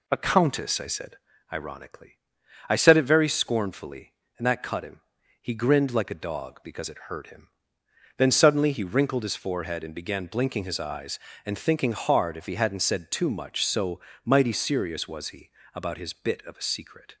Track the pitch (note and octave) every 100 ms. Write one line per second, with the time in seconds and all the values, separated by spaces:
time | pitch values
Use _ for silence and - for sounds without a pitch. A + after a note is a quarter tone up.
0 | _ - - F#3 D#3+ - C#2+ - C#2+ -
1 | - - _ _ _ E2 D2 C#2 C#2 -
2 | - _ _ _ _ - - G#2+ - D#3+
3 | C3+ D#3 D3+ - - A#2 G2+ - D2+ C2+
4 | - _ _ _ A#2+ A#2+ - G2+ D#2 -
5 | _ _ _ _ - A2+ A#2 C#3+ C#3 A#2
6 | G2+ F2 E2+ D2+ C2 - E2 - D#2 D2
7 | - E2 - - - _ _ _ _ _
8 | _ - C3 - D#3 D3 D3+ C3+ F2+ A#2
9 | C#3 B2+ G#2+ - F#2+ F2+ E2+ E2+ D#2+ E2
10 | F2+ G2+ F2+ A2+ C3 A#2 F#2 E2+ D2+ D2
11 | C#2+ - - - - G#2 - D#3+ B2+ G#2+
12 | - C3+ E2+ E2 - F#2+ A2 G2 - F#2+
13 | E2 - E3+ F#2+ C#2+ - - A2+ F#2+ E2+
14 | - - - C#3 B2 A2 - C#3 F#2 D#2+
15 | - D#2 - C#2 - _ - - E2+ E2
16 | E2+ - - - - - - - - -
17 | - -